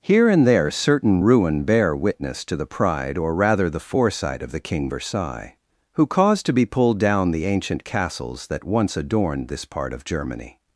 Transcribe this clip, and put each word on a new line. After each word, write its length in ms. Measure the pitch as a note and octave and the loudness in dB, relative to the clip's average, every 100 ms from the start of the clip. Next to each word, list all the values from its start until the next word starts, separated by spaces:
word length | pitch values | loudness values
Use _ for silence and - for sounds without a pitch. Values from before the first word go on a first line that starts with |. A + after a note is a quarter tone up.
Here 240 | - G#3 A#3 | 4 4 6
and 200 | F#3 B2 | 6 6
there 240 | A2+ D2+ | 4 2
certain 500 | - - C#3+ A2 F#2 | 0 0 2 4 4
ruin 440 | G2+ B2 F2 D2+ | 6 4 4 0
bear 300 | C#2+ A2+ F#2+ | 2 2 2
witness 520 | C#2+ G2 - C#2 B1+ - | 0 -2 -4 -8 -8 -8
to 100 | E2+ | -6
the 100 | D2+ | -6
pride 520 | - G2 D2+ C2 D2 | -2 -2 -2 -4 -4
or 180 | D#2+ E2 | -2 0
rather 340 | G#2 G#2 F2+ | 2 2 0
the 120 | D2+ | -2
foresight 600 | - A#2 A2+ - D#2+ C2 | -4 0 0 -2 -6 -6
of 100 | B1+ | -8
the 80 | D2+ | -10
King 280 | - E2 C#2 | -4 -4 -2
Versailles, 680 | C2+ - G#2+ D#2+ A#1 G#1 _ _ _ _ | -6 -6 -6 -6 -8 -14 _ _ _ _
who 100 | - | -2
caused 400 | D3+ - G3+ G#3 | 0 4 2 2
to 80 | - | 0
be 140 | B2+ A#2+ | 0 0
pulled 320 | B2+ A#2+ G#2 | 2 2 2
down 320 | G#2 G2+ F#2 | 2 2 0
the 160 | D#2+ F2+ | 0 0
ancient 360 | G2 - D#2+ | -2 -2 -6
castles 640 | - A2+ F2+ - B1 B1 - | -4 -4 -4 -6 -10 -10 -8
that 160 | D2 | -8
once 320 | - A2+ G2 | -2 -2 0
adorned 540 | - C#2+ A2 F2+ C#2 B1 | -4 -2 0 0 -2 -6
this 160 | C2+ | -10
part 300 | - - C2 | -8 -8 -6
of 100 | B1 | -8
Germany. 540 | - D#2+ C#2 A#1+ A1+ _ _ | -6 -6 -6 -8 -14 _ _